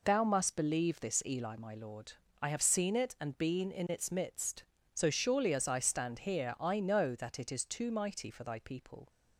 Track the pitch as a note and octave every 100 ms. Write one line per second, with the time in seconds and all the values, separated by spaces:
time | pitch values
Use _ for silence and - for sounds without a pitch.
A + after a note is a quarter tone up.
0 | - G#3 A3+ G3 F#3 - D3+ D#3+ E3+ D#3
1 | A2+ - - B2+ A2+ A2 A2+ A2 A2 G#2+
2 | G#2+ - _ _ D3 D3+ - - F3+ A3+
3 | B3+ - D3 C3+ D#3+ F3+ F#3+ - F3 E3+
4 | - F3+ E3+ - - - - _ _ -
5 | D#3+ - B3 C4+ A#3 C3+ - B2+ - -
6 | B2 A#2+ G3+ F3+ B2 - E3 G#3+ F#3 G#3
7 | D3 A#2+ A#2 - A#2+ C3 - - A#3+ A3
8 | G#3 - - - A#2 A2 - C3 - A2+
9 | - _ _